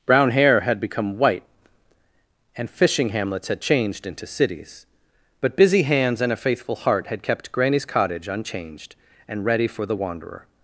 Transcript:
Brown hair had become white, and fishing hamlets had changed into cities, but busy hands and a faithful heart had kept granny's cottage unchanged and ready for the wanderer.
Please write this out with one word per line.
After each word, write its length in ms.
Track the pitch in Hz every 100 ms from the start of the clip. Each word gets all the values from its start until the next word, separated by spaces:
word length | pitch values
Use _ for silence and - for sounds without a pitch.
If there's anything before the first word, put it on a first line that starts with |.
Brown 260 | - 131 135
hair 300 | 127 143 117
had 180 | 104 104
become 400 | 107 - 101 101
white, 240 | 131 95 _ _ _ _ _ _ _ _ _ _ _
and 160 | - 117
fishing 380 | - 180 - 117
hamlets 400 | 104 98 95 -
had 120 | 98
changed 460 | - 143 107 95 98
into 180 | 82
cities, 640 | - - 135 82 - - _ _ _ _ _ _
but 140 | 131
busy 280 | - 190 196
hands 380 | 139 143 127 117
and 120 | 123
a 20 |
faithful 400 | 113 135 120 -
heart 320 | 113 131 101 -
had 140 | 104
kept 300 | - 117 -
granny's 340 | - 131 143
cottage 420 | - 117 95 85 90
unchanged 680 | 101 110 95 80 76 - - _ _ -
and 180 | 107
ready 220 | 101 113 117
for 180 | -
the 100 | 101
wanderer. 520 | 104 95 85 85 87 _ _